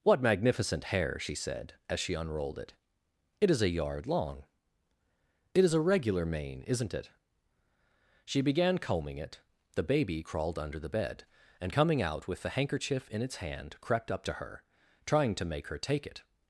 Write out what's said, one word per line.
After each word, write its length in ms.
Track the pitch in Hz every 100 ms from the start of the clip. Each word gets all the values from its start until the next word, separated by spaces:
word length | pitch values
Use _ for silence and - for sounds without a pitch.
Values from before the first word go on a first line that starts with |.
"What 180 | - 175
magnificent 640 | 123 101 120 120 107 82
hair!" 340 | - 95 71 -
she 160 | -
said, 400 | 73 - 60 - - -
as 120 | 87
she 160 | -
unrolled 420 | 80 80 78 71 -
it. 160 | - _ _ _ _ _ _ _
"It 120 | 202
is 100 | 139
a 80 | 98
yard 380 | 82 73 71 127
long." 380 | 170 76 69 - _ _ _ _ _ _ _ _ _ _
"It 100 | 185
is 120 | 185
a 40 | 160
regular 460 | 160 196 110 90
mane, 380 | 82 80 69 67
isn't 320 | - 123 117
it?" 160 | 67 - _ _ _ _ _ _ _ _ _ _ _
She 160 | - 139
began 380 | 135 139 180 185
combing 400 | - 90 73 69
it; 220 | 73 - _ _ _
the 80 | -
baby 400 | 82 147 104 80
crawled 340 | 80 82 80 76
under 220 | 76 73
the 100 | 73
bed, 360 | 110 80 - - _ - _
and 140 | 90
coming 280 | 127 160 147
out 280 | 85 76 -
with 140 | 87
the 80 | -
handkerchief 600 | - 139 143 - 131 -
in 120 | 107
its 140 | 123 -
hand, 380 | 80 67 - -
crept 320 | - 117 -
up 120 | 95
to 100 | -
her, 300 | - - - _ _ _ _ -
trying 280 | 151 131 95
to 140 | 87
make 180 | 73 -
her 100 | 76
take 280 | - 143 -
it. 180 | - _ _